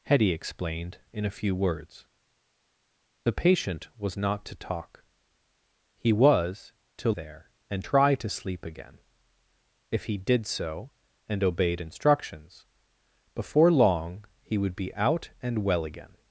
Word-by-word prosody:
Hetty 110 -10 +4
explained 85 +1 -6
in 105 -2 -3
a 100 - -1
few 100 -1 -2
words. 85 -5 -3 1.2
The - - +2
patient 170 - +2
was 100 -3 -5
not 100 +1 -1
to - - -10
talk. 85 -2 -9 0.9
He 115 - +2
was 105 -6 +4 0.2
to - - +1
there - - -8 0.2
and 95 -1 -4
try 140 +4 +5
to 115 - -6
sleep 95 -4 -6
again. 80 - -13 0.9
If - - -2
he 105 -2 -2
did 110 +3 +1
so 80 -5 -4 0.4
and 100 -2 -2
obeyed 85 -1 +1
instructions, 85 - 0 0.7
before 165 +4 +5
long 95 - +3 0.2
he 110 - -2
would 95 -2 -1
be 95 -2 -6
out 135 +11 +1
and 120 -4 -2
well 90 -5 +1
again. 80 - -13
100 Hz, 135 wpm, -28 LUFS, 85-115 Hz, 1.2 s, try